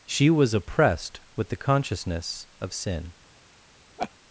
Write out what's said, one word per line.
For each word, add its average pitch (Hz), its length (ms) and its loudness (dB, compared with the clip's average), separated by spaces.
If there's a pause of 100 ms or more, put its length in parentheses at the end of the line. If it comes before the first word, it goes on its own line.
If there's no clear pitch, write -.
She - 240 4
was 147 240 4
oppressed 107 640 0 (160)
with - 140 -4
the - 60 -4
consciousness 104 920 -4 (120)
of 95 140 -8
sin. 85 400 -6 (1160)